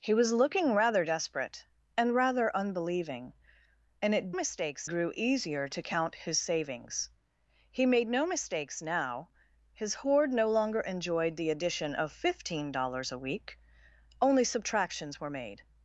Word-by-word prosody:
He 215 Hz, -, +3 dB
was 230 Hz, 0 st, +5 dB
looking 280 Hz, -, +4 dB
rather 210 Hz, -3 st, +5 dB
desperate 160 Hz, 0 st, -3 dB, 0.3 s
and 235 Hz, +1 st, +3 dB
rather 255 Hz, -2 st, +4 dB
unbelieving. 175 Hz, -9 st, -3 dB, 0.7 s
And 210 Hz, +1 st, +3 dB
it 185 Hz, -3 st, -1 dB
mistakes 155 Hz, -4 st, -3 dB
grew 170 Hz, +1 st, -1 dB
easier 175 Hz, -, 0 dB
to 170 Hz, +5 st, -6 dB
count 165 Hz, 0 st, -1 dB
his 165 Hz, -3 st, 0 dB
savings. 135 Hz, -, -2 dB, 0.6 s
He 260 Hz, +1 st, +2 dB
made 240 Hz, -2 st, +5 dB
no 255 Hz, +6 st, +2 dB
mistakes 180 Hz, -, -3 dB
now. 160 Hz, -4 st, -3 dB, 0.4 s
His 215 Hz, -1 st, -3 dB
hoard 280 Hz, +1 st, +3 dB
no 225 Hz, -3 st, +3 dB
longer 220 Hz, 0 st, +2 dB
enjoyed 170 Hz, -3 st, -2 dB
the 165 Hz, -1 st, -2 dB
addition 155 Hz, -1 st, -1 dB
of 155 Hz, -, -1 dB
fifteen 170 Hz, -, -3 dB
dollars 130 Hz, 0 st, -2 dB
a 125 Hz, -, -7 dB
week. 130 Hz, -, -7 dB, 0.6 s
Only 260 Hz, 0 st, +6 dB
subtractions 200 Hz, -, -1 dB
were 145 Hz, -1 st, -6 dB
made. 125 Hz, -8 st, -9 dB
175 Hz, 145 wpm, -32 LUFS, 155-235 Hz, 0.7 s, Only